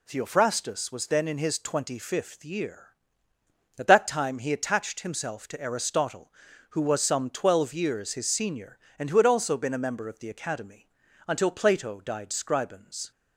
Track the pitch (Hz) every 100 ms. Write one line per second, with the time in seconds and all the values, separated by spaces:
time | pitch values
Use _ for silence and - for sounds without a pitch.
0 | - 135 110 180 226 - - 101 - 127
1 | - 151 156 147 156 - - 151 135 120
2 | - 180 - - 147 202 147 85 - _
3 | _ _ _ _ _ _ _ - - -
4 | - 151 135 131 131 143 - 202 - -
5 | 185 156 131 107 - 151 131 120 - 160
6 | 135 95 - _ - - _ 160 147 143
7 | - 139 127 - 190 170 135 151 165 113
8 | 98 135 113 - 220 135 98 - _ -
9 | 143 190 226 240 - 139 139 131 131 120
10 | 110 - 110 - - 143 101 101 _ _
11 | _ _ - 160 185 - 214 190 117 101
12 | 95 107 104 - - 143 120 95 - -
13 | - _ _